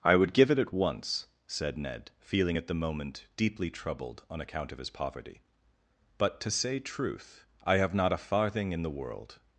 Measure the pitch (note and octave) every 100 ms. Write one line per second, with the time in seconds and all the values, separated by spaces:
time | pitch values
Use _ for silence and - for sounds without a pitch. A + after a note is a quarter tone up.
0 | E2+ F#2 F#2 B2 C3 C#3 - F#2 F2+ A#1+
1 | - - - _ - - D2 C#2 C#2 A#1
2 | - _ - G2 F2 E2+ - E2 D#2+ D2+
3 | C#2+ - - - A2 G#2+ E2+ - - C#2+
4 | B1+ A#1+ _ E2 D2 D#2 C#2+ C2 B1+ -
5 | C#2 B1+ - - _ _ _ _ _ _
6 | _ _ G2+ - A2 - B2 C3 - -
7 | A#2 G1+ - - _ _ - F#2+ F#2+ G2
8 | F#2 F2+ - G2+ G#2+ G#2+ G2 E2+ E2 C#2+
9 | B1 G1+ A1 - _